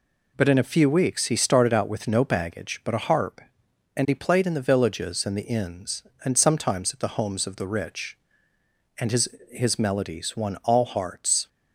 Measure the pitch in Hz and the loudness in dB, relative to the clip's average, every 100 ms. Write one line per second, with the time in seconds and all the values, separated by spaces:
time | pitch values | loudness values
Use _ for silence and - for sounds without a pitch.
0 | _ _ _ - 139 131 120 175 143 160 | _ _ _ 0 4 4 2 2 4 4
1 | 139 - - 110 - 131 120 110 104 104 | 0 -4 -4 -2 4 4 4 2 0 -6
2 | - 110 143 101 85 98 98 - - 110 | 0 0 2 -2 -4 -10 -12 -8 -6 -6
3 | - 160 95 - - _ _ _ _ - | 0 0 0 -10 -20 _ _ _ _ 0
4 | 139 135 - 185 185 156 127 131 117 - | 0 2 2 2 2 -2 2 4 4 0
5 | 90 87 104 101 107 113 90 87 107 - | -6 -4 -4 -4 -2 -2 -2 -8 -10 -12
6 | _ _ 139 123 160 156 - 95 - - | _ _ -2 4 4 4 0 -2 -4 -4
7 | 117 - 107 95 - 95 95 107 87 - | -6 -2 -4 -4 -8 -6 -4 -4 -4 -10
8 | - - _ _ _ _ _ _ _ - | -12 -14 _ _ _ _ _ _ _ -6
9 | 120 117 - - - - 123 - 104 101 | -2 0 -2 -6 -18 -4 -2 0 -2 -2
10 | 92 80 - - 104 92 - 120 120 104 | -6 -8 -10 -6 -6 -2 2 2 2 -4
11 | 87 - - - - _ _ | -6 -6 -2 -2 -2 _ _